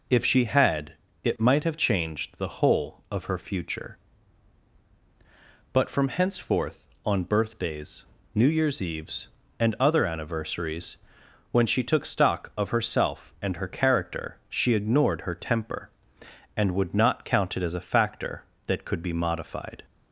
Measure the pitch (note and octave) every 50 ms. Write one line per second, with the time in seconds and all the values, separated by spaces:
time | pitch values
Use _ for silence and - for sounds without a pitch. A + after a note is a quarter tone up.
0 | _ _ D3+ - - - - C3+ A#2+ A2 - C#3 C3+ G2+ D#2+ D2+ D2+ - - _
1 | _ _ _ _ - A#2+ A2+ - A2 A#2+ C3+ D3+ D3 E3 D3 - - - A2 F2+
2 | E2 D#2+ D#2+ - - - - - F#2+ - - - - C#3 G#2+ E2 D2 C#2+ - -
3 | _ _ - F#2+ - - F#2+ F2 - - G2+ F2+ E2+ - - - - - - _
4 | _ _ _ _ _ _ _ _ _ _ _ _ _ _ _ _ _ _ _ _
5 | _ _ _ _ _ _ - - - - - _ _ _ _ C3 - - - C#3+
6 | C#3 C3 - - F#3 G3 - - - - G2+ F2 D#2 D2+ - - _ _ _ _
7 | _ G#2+ G2+ F#2+ F2 - G#2 G#2+ A2+ G2+ - _ F#2 E2+ D#2 D2+ D2+ - - -
8 | - _ - _ _ _ _ G#2 A#2 D3 D#3+ D#3 D#3 D3+ C3+ - G2 E2+ D#2+ D#2
9 | D#2+ - - - - - _ _ _ _ _ _ A#2 A2+ G#2+ - B2+ D3+ D#3 D#3
10 | G#2+ F2 E2 D#2+ D#2 D2+ E2 D#2+ D#2 - - - F2 D#2+ D#2 E2+ - - - _
11 | - - - - - - - _ _ _ - A#2+ A#2 A2 - C3 B2 - D#3+ D3+
12 | - - - - D3+ A#2 E2+ - - - - - G#2 G2 - A#2 A2 - - B2+
13 | G2+ D2+ D2 - - - - - - G2 F2+ D#2+ F#2 F2+ - - - C3+ C3 G2+
14 | F2 - - - - - - _ _ _ - - - B2 A2+ G#2+ G#2 G#2+ A#2 D3
15 | C#3+ G#2 E2+ D#2+ - F#2 E2+ - - - A#2 A2+ G#2+ - - - - - _ _
16 | _ _ _ _ - - - - - _ _ - G#2 F#2+ F2+ F#2+ F#2+ F2+ F#2 G#2+
17 | A2 B2+ - - - - - A2 F#2+ F2+ - F#2 F2+ E2 E2+ F2 - - - A#2
18 | G#2+ G2+ - - - - - - - _ _ _ _ - F#2+ - - - G2+ E2
19 | F2 F2+ E2 E2+ E2+ E2+ E2 D#2+ D#2+ - - - - - - - - _ _ _
20 | _ _